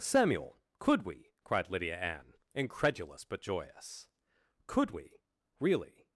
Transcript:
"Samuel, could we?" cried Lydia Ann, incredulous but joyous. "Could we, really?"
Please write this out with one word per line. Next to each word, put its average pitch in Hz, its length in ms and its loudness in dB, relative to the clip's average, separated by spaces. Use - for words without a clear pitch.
"Samuel, 135 560 2
could 247 240 4
we?" - 300 -12
cried 98 260 0
Lydia 87 280 -2
Ann, 80 340 -4
incredulous 120 720 -2
but - 160 -8
joyous. - 680 -6
"Could - 240 0
we, 73 300 -12
really?" 135 460 -2